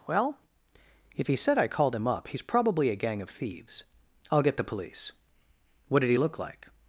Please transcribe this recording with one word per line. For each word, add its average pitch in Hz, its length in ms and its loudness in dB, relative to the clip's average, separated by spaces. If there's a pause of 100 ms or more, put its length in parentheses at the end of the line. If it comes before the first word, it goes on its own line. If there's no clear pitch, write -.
"Well, 226 320 -2 (760)
if 135 120 -2
he 139 80 2
said 285 220 2
I 120 100 2
called 131 280 0
him 110 120 -2
up, - 220 -2
he's - 120 -8
probably 202 480 2
a 104 60 0
gang 107 260 -4
of 95 80 -10
thieves. - 540 -10 (480)
I'll 151 100 6
get 139 160 2
the 117 60 -2
police. - 480 -8 (760)
What 135 120 4
did 127 100 2
he 123 80 6
look 156 240 0
like?" - 300 -12 (200)